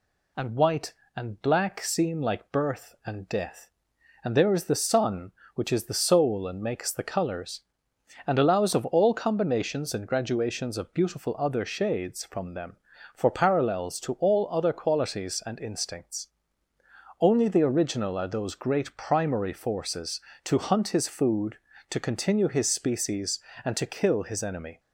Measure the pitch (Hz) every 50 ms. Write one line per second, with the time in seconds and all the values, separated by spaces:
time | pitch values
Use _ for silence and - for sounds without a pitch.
0 | _ _ _ _ _ _ _ - 131 123 113 127 151 160 160 147 - - _ _
1 | _ _ _ 120 120 117 107 _ - 135 151 175 196 190 - - - - - -
2 | 165 165 165 160 139 113 101 - - _ - 139 147 147 127 - - - - _
3 | _ 117 107 104 98 _ - 104 87 - - - - _ _ _ _ _ _ _
4 | _ _ _ _ - 120 117 139 175 208 196 175 - - 147 - - - - 226
5 | 170 117 98 87 87 92 _ _ - - _ - 123 - 127 113 - - 110 -
6 | - - 180 175 156 127 107 98 95 92 92 95 104 113 123 - - - - -
7 | - - - 196 180 127 95 87 90 - - - _ _ _ _ _ _ _ _
8 | _ _ - - - - 135 127 139 156 180 202 208 196 - 131 117 - - 165
9 | 196 233 220 - - 226 220 208 208 151 127 110 104 - - 143 151 - - 107
10 | 101 - 131 131 127 - 123 117 117 120 - - 131 123 107 107 95 _ _ 165
11 | 180 175 - - - - - - 143 147 127 120 101 - - - 190 208 151 95
12 | 90 92 - - - - - 98 92 90 87 90 87 85 - _ _ _ - -
13 | - - _ - - 123 - - 170 190 190 170 131 113 98 92 87 90 - -
14 | - - 123 _ 170 190 208 208 208 - 175 165 170 170 - - - 165 156 151
15 | 127 - - 104 95 92 - - - 113 113 - - 113 104 - - - 85 85
16 | - _ - - - _ _ _ _ _ _ _ _ _ _ _ _ _ - -
17 | - - - _ 165 185 226 233 233 220 185 180 156 135 127 160 165 139 - 123
18 | 107 95 92 95 92 92 110 110 104 95 - _ - 127 139 147 135 - _ -
19 | - - 151 156 165 156 131 107 101 92 85 - - 123 107 92 85 - - 87
20 | 82 - - - _ - - - _ - 143 131 - - 190 220 208 - - 165
21 | - - - - 143 123 110 104 104 107 - _ _ _ - - _ _ - -
22 | - - 117 - - 196 202 214 202 - 120 139 117 - - - - 131 123 -
23 | - - 104 98 98 92 - - _ - - - - 131 113 - - - - -
24 | - 196 147 107 95 - 107 101 113 101 92 85 80 80 - _ _ _